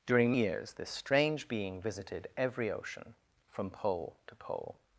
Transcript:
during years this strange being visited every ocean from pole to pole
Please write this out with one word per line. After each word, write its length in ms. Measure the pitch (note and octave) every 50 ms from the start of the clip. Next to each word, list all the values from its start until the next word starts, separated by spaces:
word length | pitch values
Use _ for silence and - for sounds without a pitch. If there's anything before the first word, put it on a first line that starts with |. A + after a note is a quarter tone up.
| _
during 260 | - B2 A#2+ A#2+ A#2+
years 440 | B2+ B2+ A2+ F#2+ D#2+ G#1 - - -
this 140 | - - -
strange 600 | - - - - C3+ C#3+ D3 D#3 D#3 C#3 - -
being 320 | A#2 G#2+ G2 F#2+ F#2+ F#2
visited 480 | F#2 A2+ F#2+ G2 F#2+ - F#2+ E2+ F2 - -
every 340 | - C3 C3 - - A#2 G#2
ocean 440 | F2 - - - - - - - - _ _ _ _ _ _ _
from 220 | - - G2+ F#2
pole 460 | F2 - - G#2 F#2 E2+ D#2+ - - _ _
to 80 | - -
pole 440 | _ - - - G1+ G1+ G1+ - _ _ _ _